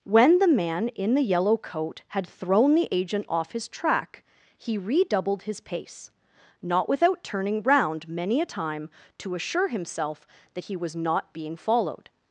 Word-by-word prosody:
When 240 - +7
the 390 - +5
man 180 - +2
in 225 -1 -1
the 285 - +4
yellow 200 -2 +3
coat 160 -6 -7
had 195 -2 -3
thrown 195 +10 +3
the 335 +2 +4
agent 185 +3 -1
off 165 -1 -2
his 230 0 -5
track, 320 +6 -2 0.3
he 225 -3 -4
redoubled 200 - 0
his 215 -1 -7
pace, - - -10 0.5
not 180 +1 0
without 345 +5 +3
turning 205 +1 -2
round 185 - +3
many 175 - -1
a - - 0
time 155 - -6 0.3
to 185 -3 -6
assure 350 - 0
himself 155 - -5 0.3
that 180 - -8
he 195 - -7
was 170 -2 -6
not 165 -1 -2
being 160 0 -8
followed. 225 +7 -1
200 Hz, 165 wpm, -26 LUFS, 170-240 Hz, 0.5 s, When